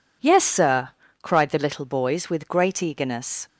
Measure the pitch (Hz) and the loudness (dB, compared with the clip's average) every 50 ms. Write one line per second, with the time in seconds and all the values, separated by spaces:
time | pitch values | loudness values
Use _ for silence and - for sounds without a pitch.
0 | _ _ _ _ - 285 359 381 - - - - 170 143 131 127 127 - _ _ | _ _ _ _ 2 4 4 4 4 2 0 2 2 4 2 0 -2 -6 _ _
1 | _ _ _ _ - - 180 160 147 143 - 147 139 147 - - 143 127 147 135 | _ _ _ _ -4 2 2 2 4 2 0 -2 -2 -2 -4 -6 -8 -4 -2 -2
2 | 127 127 147 175 - - 175 156 147 _ - 175 180 190 - - 185 165 143 - | 0 0 -2 -4 -4 -6 -6 -6 -6 _ 0 0 0 0 -2 -4 -6 -6 -4 -4
3 | 143 131 123 117 120 - - - - _ _ | -6 -4 -4 -6 -8 -10 -12 -12 -14 _ _